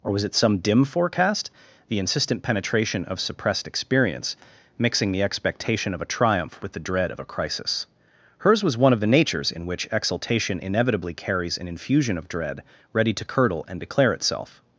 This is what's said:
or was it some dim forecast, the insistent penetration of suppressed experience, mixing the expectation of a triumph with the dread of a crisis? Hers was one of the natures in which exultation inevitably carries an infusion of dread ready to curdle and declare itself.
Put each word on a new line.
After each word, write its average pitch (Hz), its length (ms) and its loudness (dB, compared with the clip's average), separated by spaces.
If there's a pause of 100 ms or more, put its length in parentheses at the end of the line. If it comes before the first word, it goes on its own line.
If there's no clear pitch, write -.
or - 80 -2
was 101 140 0
it 101 100 -4
some 104 240 4
dim 107 260 4
forecast, 175 640 0 (380)
the 107 100 -2
insistent 120 440 -2
penetration 107 640 0
of 92 140 -8
suppressed - 460 -4
experience, 92 680 0 (420)
mixing 113 340 0
the 95 100 0
expectation 101 720 -2
of 80 80 -8
a - 40 -6
triumph 101 560 0
with 95 100 -10
the 92 80 -8
dread 90 320 -2
of - 80 -12
a 67 60 -10
crisis? - 600 -6 (520)
Hers 208 260 4
was 127 140 2
one 131 160 8
of 104 80 0
the 104 40 2
natures 110 460 4
in 85 140 -8
which 87 260 -4
exultation 101 680 -2
inevitably 95 520 0
carries 90 460 -4
an 90 100 -8
infusion 120 480 0
of 80 120 -8
dread 76 340 -6 (320)
ready 113 180 2
to 104 140 -6
curdle 95 420 0
and 90 120 -8
declare 110 340 2
itself. - 480 -6 (160)